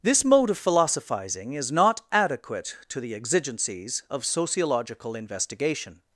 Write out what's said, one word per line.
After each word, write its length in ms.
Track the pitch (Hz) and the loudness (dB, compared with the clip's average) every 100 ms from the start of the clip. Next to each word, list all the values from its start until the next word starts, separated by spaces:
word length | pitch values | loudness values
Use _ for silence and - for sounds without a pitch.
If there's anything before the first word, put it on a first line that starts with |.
This 220 | 214 269 | 2 2
mode 240 | 269 277 240 | 6 6 6
of 80 | 185 | 0
philosophizing 960 | 190 170 160 147 - 104 95 92 107 | 4 4 4 0 -4 -6 -4 -8 -8
is 180 | 147 127 | -8 -2
not 300 | 156 202 226 _ | 4 4 2 _
adequate 640 | 208 185 131 - 104 - - _ | 2 2 -2 -6 -8 -8 -14 _
to 100 | 139 | -8
the 140 | 120 | -8
exigencies 880 | 107 117 175 139 113 - 92 104 - _ | -8 0 0 0 -6 -6 -6 -8 -8 _
of 160 | 143 | -6
sociological 880 | - 165 170 190 160 123 117 117 117 | -2 -2 -2 -2 0 0 -2 -10 -8
investigation. 880 | 113 107 98 - 107 143 151 - 85 _ | -8 -8 -6 -6 -2 -4 -4 -10 -18 _